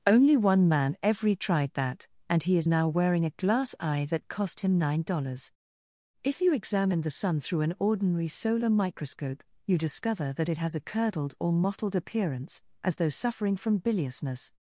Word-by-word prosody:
Only 260 +8 +8
one 190 -6 +5
man 145 -3 +2
every 210 0 +2
tried 155 -7 -1
that, 130 -2 -4 0.2
and 170 -1 +2
he 180 +3 +2
is 165 -1 +1
now 160 -1 +3
wearing 175 +1 +2
a 160 - -3
glass 235 +7 +1
eye 145 -3 -1
that 165 -1 -4
cost 205 -2 -2
him 190 -2 +2
nine 155 0 0
dollars. 135 -7 -4 0.7
If 275 +3 -2
you 365 -2 +4
examine 195 - 0
the 155 -1 -3
sun 160 0 +1
through 155 +4 -2
an 160 +3 -1
ordinary 190 -5 0
solar 230 +7 +1
microscope, 155 -9 -2 0.2
you 185 -3 +3
discover 160 0 0
that 160 +3 -2
it 165 -2 -1
has 165 0 -2
a 155 - -3
curdled 210 -8 -3
or 170 - -1
mottled 195 +3 0
appearance, 170 - -3 0.2
as 185 -3 0
though 165 -3 0
suffering 205 - 0
from 210 +1 0
biliousness. 140 - -3
175 Hz, 180 wpm, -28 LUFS, 155-205 Hz, 0.7 s, Only